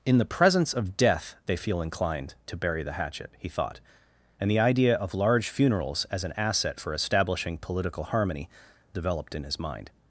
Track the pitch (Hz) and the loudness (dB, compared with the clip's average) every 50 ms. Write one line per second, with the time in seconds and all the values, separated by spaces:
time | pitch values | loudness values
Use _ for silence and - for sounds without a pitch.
0 | _ 135 131 123 110 - - - 175 190 180 185 165 - - 127 107 92 95 - | _ 6 6 6 4 2 4 6 6 6 6 6 2 2 0 -2 -2 -2 2 4
1 | 123 113 87 76 - - - - _ - 92 85 - 110 95 87 80 80 - - | 4 4 4 2 -2 -12 -18 -12 _ -4 -4 -2 0 -2 -2 0 -2 -4 -2 -2
2 | 92 82 80 71 69 71 - _ _ - - 85 - 87 82 82 76 76 76 85 | -2 -2 -2 -4 -6 -10 -14 _ _ -12 -6 -2 -2 -2 -2 -2 -4 -6 -4 -6
3 | 82 71 - - - - - - - 82 - - 71 55 - - - _ - _ | -6 -6 -6 -10 -14 -14 -14 -10 -10 -6 -4 -4 -4 -4 -6 -14 -20 _ -20 _
4 | _ _ _ _ _ _ _ _ 101 101 107 110 110 123 127 127 127 120 117 - | _ _ _ _ _ _ _ _ 0 2 4 4 4 4 4 4 4 4 4 2
5 | 101 90 - 95 98 110 120 120 107 - - - 139 135 107 92 71 67 73 - | 0 -4 -2 0 2 4 4 2 0 -2 0 2 2 4 4 2 -2 -2 -4 -6
6 | - - - 92 87 82 - 104 107 107 104 - - 78 69 - - 80 78 76 | -6 -4 -6 -6 -6 -6 -4 -2 -2 -2 -2 -2 -2 -4 -6 -6 -8 -6 -4 -4
7 | - - - 98 98 92 90 - - 87 85 80 - - 90 92 90 87 - - | -2 0 2 2 2 2 -2 -4 -4 -6 -6 -8 -6 -4 -4 -2 -2 -4 -6 -6
8 | 80 - - 113 104 95 80 71 73 - - - - - - _ _ _ - 90 | -6 -2 0 0 0 0 -2 -6 -8 -12 -14 -20 -20 -20 -20 _ _ _ -8 -4
9 | 80 92 87 78 69 - - 80 69 71 71 - 82 78 65 52 50 - _ _ | -2 -2 -2 -2 -6 -8 -8 -8 -6 -6 -6 -6 -6 -8 -8 -8 -12 -16 _ _
10 | _ _ | _ _